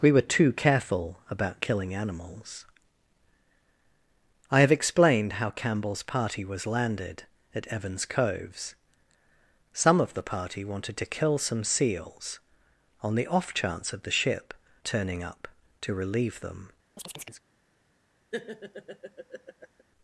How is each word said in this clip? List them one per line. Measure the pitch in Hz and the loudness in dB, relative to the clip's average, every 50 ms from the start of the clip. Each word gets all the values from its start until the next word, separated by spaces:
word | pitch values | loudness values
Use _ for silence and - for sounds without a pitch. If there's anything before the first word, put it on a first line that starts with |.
We | - 151 | 8 8
were | 143 131 | 8 6
too | - - - - 170 139 | 4 4 4 6 6 6
careful | 117 - - 151 139 127 - - 101 90 85 85 90 - _ - | 4 4 4 4 4 4 0 -2 -4 -2 -2 -6 -10 -14 _ -12
about | - - 104 92 - _ | -4 -4 -4 -4 -2 _
killing | - - 117 101 95 92 95 | -2 -2 0 -2 -2 -4 -4
animals. | 98 107 104 90 82 85 87 - 110 - - - - - - _ _ _ _ _ _ _ _ _ _ _ _ _ _ _ _ _ _ _ _ _ _ _ _ _ _ _ _ _ _ _ _ _ _ _ _ | -4 -4 -4 -6 -8 -10 -12 -14 -14 -16 -16 -16 -16 -18 -20 _ _ _ _ _ _ _ _ _ _ _ _ _ _ _ _ _ _ _ _ _ _ _ _ _ _ _ _ _ _ _ _ _ _ _ _
I | 135 135 | 8 8
have | 143 131 | 8 8
explained | 156 139 - - - 175 170 160 131 110 104 101 - | 8 4 4 2 6 8 8 8 8 4 2 0 -2
how | - 120 104 | -2 -4 -4
Campbell's | - - - 120 107 104 101 104 101 - | -4 -4 -2 -2 -2 0 -2 -2 -6 -6
party | - - - 127 117 104 - - 98 | -8 -4 -2 0 0 0 -2 -6 -6
was | 95 98 92 - | -6 -8 -6 -4
landed | 110 110 120 120 117 107 95 92 87 82 - - _ _ _ _ _ - | -2 0 0 0 0 -2 -4 -6 -8 -10 -14 -18 _ _ _ _ _ -8
at | 113 - | -8 -6
Evans | - 113 104 95 95 92 90 - | -4 -6 -6 -4 -6 -6 -6 -6
Coves. | - - - 127 104 92 90 90 95 - - - - - _ _ _ _ _ _ _ _ _ _ _ _ _ _ _ _ _ _ _ _ | -2 0 0 2 2 0 -4 -8 -12 -12 -14 -14 -14 -14 _ _ _ _ _ _ _ _ _ _ _ _ _ _ _ _ _ _ _ _
Some | - - 160 170 180 | 4 6 6 6 6
of | 127 - - | 4 2 -2
the | 95 - | -8 -6
party | - - 95 90 90 - 98 98 | -4 -6 -6 -6 -6 -8 -8 -6
wanted | 104 101 98 - - 101 | -6 -6 -6 -8 -8 -6
to | - - | -6 -6
kill | - - - 156 156 151 | -6 -2 0 0 0 2
some | 139 - - 120 113 107 | 0 0 -2 -2 -2 -2
seals | - - - 147 120 95 82 80 - - - - - - - _ _ _ _ _ _ _ _ _ _ _ _ - | -2 0 2 2 2 0 -2 -6 -12 -16 -14 -14 -14 -14 -14 _ _ _ _ _ _ _ _ _ _ _ _ -2
on | 107 107 | 0 0
the | 117 123 | 0 0
off | - 175 185 - - - | 2 0 0 0 0 -4
chance | - - 95 82 87 - - - | -2 -2 -2 -4 -4 -8 -10 -10
of | 98 | -8
the | - - | -6 -2
ship | - - - 139 113 - - _ - - _ _ _ _ _ | -2 0 0 0 0 -2 -6 _ -20 -20 _ _ _ _ _
turning | - - 110 98 92 90 87 87 | -4 -2 -2 -2 -2 -4 -6 -8
up | 85 - _ - - _ _ _ _ _ _ | -10 -12 _ -18 -18 _ _ _ _ _ _
to | - - 101 | -6 -6 -4
relieve | 95 95 95 98 117 123 110 - - | -4 -2 -2 0 0 0 -2 -4 -8
them. | - 87 87 90 95 95 _ _ _ _ _ - - - - - - 117 113 - _ _ _ _ _ _ _ _ _ _ _ _ _ _ _ _ _ _ - 226 - 226 220 - 202 202 _ 202 - - 196 _ - 196 _ - - _ - - _ - - _ - _ _ _ _ _ _ _ | -12 -10 -10 -12 -16 -18 _ _ _ _ _ -16 -16 -14 -14 -14 -14 -16 -16 -20 _ _ _ _ _ _ _ _ _ _ _ _ _ _ _ _ _ _ -10 -10 -10 -10 -16 -16 -16 -18 _ -18 -18 -18 -20 _ -18 -20 _ -18 -18 _ -18 -18 _ -20 -20 _ -20 _ _ _ _ _ _ _